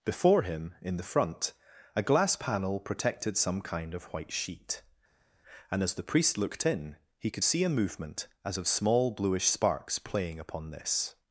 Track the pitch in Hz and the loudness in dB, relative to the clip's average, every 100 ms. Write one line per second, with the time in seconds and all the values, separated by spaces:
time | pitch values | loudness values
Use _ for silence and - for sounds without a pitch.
0 | - - 180 196 95 80 82 - 92 90 | -4 4 6 6 2 -4 -6 -8 -4 -4
1 | - 143 90 80 - - _ - - - | 0 2 2 -2 -6 -8 _ -20 -4 -2
2 | 104 147 190 - - 104 95 98 - 101 | 4 4 4 0 0 0 0 -2 -4 0
3 | 120 - 110 92 92 95 - 85 80 87 | 0 0 -4 0 0 -2 -4 -6 -4 -8
4 | - 80 78 - - 85 - - - _ | -8 -8 -6 -6 -6 -10 -8 -10 -10 _
5 | _ _ _ _ - - - 98 92 - | _ _ _ _ -20 -20 -4 0 0 -2
6 | - 151 170 - 101 - 160 110 73 76 | 2 2 2 0 -2 0 0 0 -6 -12
7 | _ _ 113 - - 165 180 139 98 - | _ _ -4 0 0 2 2 2 0 -2
8 | 78 - - _ 98 92 87 - 104 120 | -8 -8 -12 _ -6 -4 -2 0 4 4
9 | 127 107 98 92 - - 104 73 - - | 2 0 2 2 2 4 2 2 -4 -8
10 | - 104 87 80 80 82 78 76 - - | -4 -2 -2 -6 -8 -8 -8 -8 -4 -2
11 | - - _ | -4 -10 _